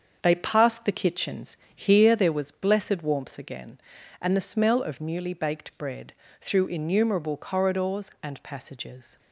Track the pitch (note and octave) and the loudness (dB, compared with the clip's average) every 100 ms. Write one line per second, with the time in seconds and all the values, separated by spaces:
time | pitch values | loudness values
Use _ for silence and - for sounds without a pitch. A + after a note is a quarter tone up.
0 | _ _ F3 F3 - A3 A#3 - - - | _ _ 2 2 2 4 4 4 -4 0
1 | F3 - - C3+ A#2+ - _ - - G3+ | -2 -2 -6 -8 -12 -16 _ -6 4 6
2 | A3 A3+ F3+ D3+ C#3 _ G3 G#3+ - F#3 | 6 6 2 0 -6 _ 2 2 2 -2
3 | D#3 C#3+ C3+ - C3+ B2+ B2+ C#3 - - | 0 -2 -4 -14 -12 -12 -12 -18 -20 -20
4 | - - F3+ F#3+ - G#3+ G#3+ B3 E3 C3+ | -20 -4 0 0 0 0 2 2 0 -6
5 | D#3 E3+ F3+ E3+ D3+ D3+ - _ C#3+ B2+ | -6 -4 -4 -4 -4 -4 -10 _ -8 -8
6 | B2 _ - _ - G3 F#3+ E3 D#3 G3 | -12 _ -20 _ 0 0 2 -2 0 2
7 | A3+ F#3+ D3+ D3 - F#3+ F#3+ F#3 F#3 G3+ | 2 0 -2 -6 -4 0 0 0 -2 -4
8 | G3 _ D3 C#3 - C3 - B2+ B2+ B2+ | -8 _ -10 -10 -10 -12 -12 -12 -12 -14
9 | - - _ | -20 -20 _